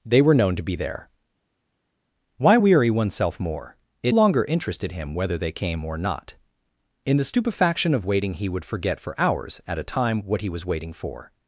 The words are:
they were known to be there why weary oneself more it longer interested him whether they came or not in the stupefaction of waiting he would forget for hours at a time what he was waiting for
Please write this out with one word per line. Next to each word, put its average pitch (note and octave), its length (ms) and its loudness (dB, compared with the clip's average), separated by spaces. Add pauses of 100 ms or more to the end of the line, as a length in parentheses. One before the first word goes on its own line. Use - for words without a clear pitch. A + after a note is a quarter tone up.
they A#2+ 180 4
were D3+ 120 6
known G2 220 4
to E2+ 80 -6
be F2 120 -4
there - 340 -8 (1300)
why F3+ 200 6
weary F#3+ 340 6
oneself G#2+ 500 0
more D#2 380 -6 (240)
it - 140 0
longer G#3 360 4
interested G#2+ 480 -4
him D#2 220 -8
whether F2 220 -2
they E2 160 -4
came E2 320 -4
or D#2+ 140 -6
not F2 380 -6 (680)
in C#3 140 2
the C#3 60 0
stupefaction F3+ 680 0
of G2+ 140 -2
waiting G2 280 0
he F#2+ 140 -4
would F2+ 160 -4
forget F#2 340 -4
for - 220 -12
hours A2 460 -2
at E2+ 120 -4
a D#2 60 -6
time A2+ 380 -2
what G2 180 -4
he G2+ 80 -6
was E2+ 160 -8
waiting E2 300 -6
for B1 360 -12 (160)